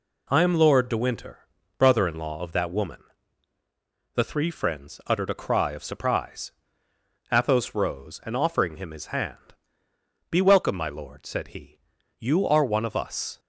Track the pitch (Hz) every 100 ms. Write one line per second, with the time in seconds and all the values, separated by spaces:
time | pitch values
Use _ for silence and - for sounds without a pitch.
0 | _ _ _ 139 180 170 160 135 123 113
1 | 123 113 - - _ _ _ _ 131 117
2 | 90 80 80 78 87 90 87 92 98 -
3 | _ _ _ _ _ _ _ _ _ _
4 | _ - 117 151 165 - 90 76 73 -
5 | - 113 98 98 - 113 78 76 - -
6 | 127 104 62 - - _ _ _ _ _
7 | _ _ _ 120 - 127 - 107 92 69
8 | 69 - - 120 160 - 90 78 87 76
9 | - 135 90 - - _ _ _ _ _
10 | _ _ _ 175 190 196 - 95 78 73
11 | 69 - - - - 87 73 _ _ _
12 | _ _ 113 151 - 156 135 107 113 98
13 | - - - -